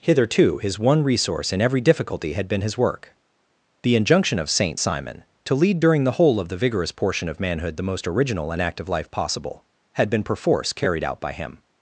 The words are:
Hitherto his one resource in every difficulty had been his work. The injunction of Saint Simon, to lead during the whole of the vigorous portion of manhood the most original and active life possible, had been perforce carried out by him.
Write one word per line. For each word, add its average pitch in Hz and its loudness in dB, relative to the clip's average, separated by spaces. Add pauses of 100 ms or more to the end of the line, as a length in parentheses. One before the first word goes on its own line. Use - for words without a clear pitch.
Hitherto 135 4
his 101 -4
one 143 4
resource 110 0
in 95 0
every 127 2
difficulty 98 0
had 92 -4
been 98 -2
his 104 -4
work. - -2 (680)
The 120 4
injunction 117 4
of 76 -4
Saint - -2
Simon, 69 -6 (200)
to - 0
lead 165 2
during 156 4
the 127 2
whole 139 4
of 87 -4
the 92 -6
vigorous 104 0
portion 95 -2
of 80 -6
manhood 85 -2
the 92 -6
most 95 -4
original 90 -2
and 87 -4
active 85 -6
life 82 -4
possible, - -8 (300)
had 110 2
been 107 0
perforce 107 -2
carried 82 -2
out 67 -6
by 71 -6
him. 71 -12 (180)